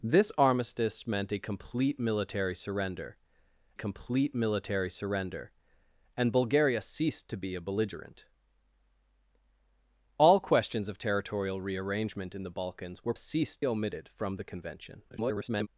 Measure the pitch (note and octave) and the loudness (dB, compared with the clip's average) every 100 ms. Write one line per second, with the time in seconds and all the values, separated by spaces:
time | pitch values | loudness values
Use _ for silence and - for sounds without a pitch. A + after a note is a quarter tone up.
0 | A2+ D#3+ G#3+ - C3+ B2 A#2+ - A2+ - | 6 6 6 6 6 6 0 0 -2 0
1 | - G2+ G2 G2+ - G2 - B2 C3+ - | -2 0 0 -2 -4 -6 -4 0 0 2
2 | A#2 G#2+ G2 G2+ F#2+ F2+ - G2+ F#2+ F2+ | 0 0 0 0 -2 -2 -4 -2 -2 -4
3 | D#2 - _ _ _ _ _ - G#2 - | -10 -12 _ _ _ _ _ -6 -6 -6
4 | - B2+ C#3 B2 A2+ G#2 - G2 F#2 - | -2 0 0 0 0 0 0 -2 -2 -4
5 | G2+ G2 F#2+ E2 B1 _ _ _ _ _ | -2 -2 -2 -8 -12 _ _ _ _ _
6 | _ - A#2+ B2+ A#2+ C#3+ D3 A#2 - - | _ 0 2 4 4 4 4 2 -4 -2
7 | D#3 - - G#2 F#2 F2+ E2+ G2+ G#2+ E2 | -2 -2 -8 -6 -4 -4 -2 0 0 -4
8 | - - - _ _ _ _ _ _ _ | -12 -18 -20 _ _ _ _ _ _ _
9 | _ _ _ _ _ _ _ _ _ _ | _ _ _ _ _ _ _ _ _ _
10 | _ - D#3 F#3+ - C3+ - A#2 G2+ G2+ | _ 6 8 8 6 2 4 -4 -4 -4
11 | A2 G2+ - G#2 G2 F#2+ G2 F#2 F#2+ G2+ | 0 0 0 -2 -2 -2 -2 -2 -2 0
12 | A2 - F#2 F#2+ F#2 F2+ F#2 - F2+ F2+ | -2 -4 -8 -6 -6 -4 -6 -6 -10 -6
13 | A#2+ A#2 - D#3+ D3+ - C#3 A2 G#2+ E2+ | -4 -4 -4 -2 -2 0 -2 0 -2 -4
14 | - - G2+ F#2+ - F#2 E2+ D2+ - E2+ | -12 -6 -4 -4 -6 -8 -10 -12 -14 -18
15 | _ - A#2 G#2 - G#2 G#2 | _ -4 -2 -2 -2 -2 -2